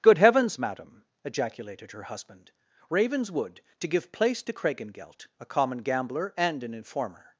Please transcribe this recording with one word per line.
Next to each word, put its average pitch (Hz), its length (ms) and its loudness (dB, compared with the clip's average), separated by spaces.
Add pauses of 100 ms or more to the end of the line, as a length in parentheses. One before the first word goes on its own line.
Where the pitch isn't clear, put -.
"Good 214 160 8
heavens, 233 400 6
madam!" 117 460 -8 (200)
ejaculated 110 680 -6
her 104 120 -14
husband. 101 480 -14 (380)
"Ravenswood 196 720 0 (180)
to 175 80 -6
give 160 240 -2
place 240 300 0
to 226 120 -8
Craigengelt, 107 760 -6 (120)
a 123 60 -16
common 127 320 0
gambler 131 580 -4
and 165 280 0
an 113 100 -8
informer! 113 680 -8